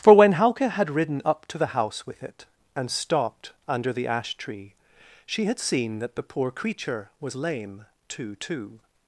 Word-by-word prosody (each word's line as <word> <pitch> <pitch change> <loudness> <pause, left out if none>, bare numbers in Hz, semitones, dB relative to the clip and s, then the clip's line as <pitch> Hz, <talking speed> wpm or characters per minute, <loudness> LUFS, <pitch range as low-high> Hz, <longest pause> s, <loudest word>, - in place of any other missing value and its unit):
For 215 -1 +13
when 205 -1 +11
Hauke 235 +5 +4
had 205 -3 +1
ridden 150 -1 0
up 155 0 +1
to - - -8
the 160 -2 -1
house 105 -2 -2
with - - -13
it - - -13 0.3
and - - -4
stopped - - -1 0.2
under 125 +1 -1
the 125 0 -3
ash 115 0 -2
tree, 100 -1 -11 0.5
she 220 - -2
had 230 +5 -1
seen 110 -4 0
that 120 +1 -7
the - - -5
poor 130 -2 -3
creature 125 - -5
was 135 -4 -7
lame, 110 -9 -6 0.2
too 105 -2 -9
too. 105 +2 -8
135 Hz, 185 wpm, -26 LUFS, -, 0.5 s, For